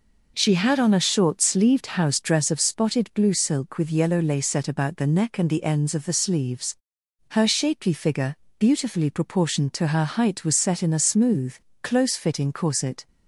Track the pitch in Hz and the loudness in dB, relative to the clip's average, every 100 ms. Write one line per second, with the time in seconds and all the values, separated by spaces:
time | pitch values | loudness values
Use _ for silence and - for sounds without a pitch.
0 | _ _ _ - - 175 226 285 233 190 | _ _ _ -2 2 2 2 2 4 4
1 | - - 170 143 - 190 226 262 - - | 2 2 2 2 -2 2 4 2 0 -2
2 | 156 - - 160 147 151 - - 220 247 | 0 -2 0 0 0 -2 -2 -2 -2 0
3 | 208 - 208 175 - 143 139 - 160 156 | -2 0 0 2 -2 -2 -4 -4 -2 0
4 | 165 175 160 143 139 147 139 147 139 175 | 2 2 0 0 0 -2 -2 -2 -4 -2
5 | 143 165 233 - 165 156 160 151 147 165 | 0 2 0 -2 0 0 0 0 0 -2
6 | 160 165 - 170 127 123 - - _ _ | -4 -4 -2 -2 -2 -6 -10 -12 _ _
7 | _ _ _ 220 214 - 294 311 190 156 | _ _ _ 0 2 2 0 0 -2 0
8 | 160 143 135 151 - _ 220 294 233 175 | -2 -2 -4 -6 -18 _ 2 2 -2 -2
9 | 147 - 160 190 165 - 139 - 160 160 | -2 -2 -2 0 0 0 -2 -2 0 0
10 | 151 - 233 185 160 151 - 175 170 156 | 0 0 0 0 -2 0 0 0 0 0
11 | - 214 240 175 127 - _ _ - 254 | 2 2 2 2 -2 -8 _ _ -2 0
12 | 254 - 170 151 143 - 160 139 131 127 | 0 0 -4 -2 -4 -2 -2 -2 -4 -8
13 | - _ | -16 _